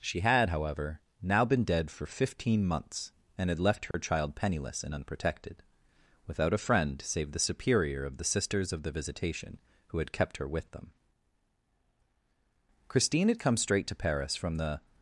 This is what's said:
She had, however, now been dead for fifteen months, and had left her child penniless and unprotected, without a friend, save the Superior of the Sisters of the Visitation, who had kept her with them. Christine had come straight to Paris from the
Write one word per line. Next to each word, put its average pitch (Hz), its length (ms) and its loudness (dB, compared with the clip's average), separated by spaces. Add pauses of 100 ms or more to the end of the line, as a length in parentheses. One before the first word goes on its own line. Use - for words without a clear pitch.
She - 200 -2
had, 117 280 6
however, 78 540 -2 (200)
now 101 220 4
been 123 220 4
dead 82 260 2
for - 140 -8
fifteen 113 600 0
months, - 460 -2 (260)
and 90 120 0
had 82 100 0
left 98 260 2
her - 140 -4
child 76 340 0
penniless 80 480 -2
and 73 120 -6
unprotected, - 720 -6 (640)
without 80 260 2
a 104 100 -2
friend, 76 380 2
save 73 300 -4
the 82 80 -6
Superior 78 640 0
of 69 140 -8
the 82 60 -10
Sisters 98 480 -2
of 78 120 -6
the 80 80 -4
Visitation, 82 680 -6 (300)
who 85 100 -4
had 78 140 -2
kept - 260 -2
her 69 100 -6
with 78 220 -4
them. - 220 -16 (2000)
Christine 160 400 2
had 233 120 2
come 120 160 4
straight 101 320 2
to - 80 -6
Paris 71 400 -2
from 82 220 -2
the 76 220 -2 (220)